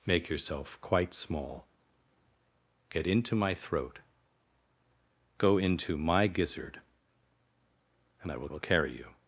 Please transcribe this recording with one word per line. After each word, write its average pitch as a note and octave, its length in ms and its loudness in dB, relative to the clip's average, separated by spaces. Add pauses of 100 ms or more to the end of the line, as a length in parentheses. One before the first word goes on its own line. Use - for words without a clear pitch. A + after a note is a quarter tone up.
Make F2 260 2
yourself D2 520 -6
quite F#2 320 2
small, C2 540 -6 (1200)
get D#2+ 160 -2
into A2+ 300 2
my G2 180 2
throat, C2+ 460 -4 (1400)
go G2+ 220 4
into F#2 360 0
my E2+ 300 4
gizzard - 560 -2 (1400)
and F2 80 -6
I B1+ 60 -6
will C#2 120 -6
will D#2 120 -8
carry C#2+ 380 2
you. A#1+ 120 -16 (180)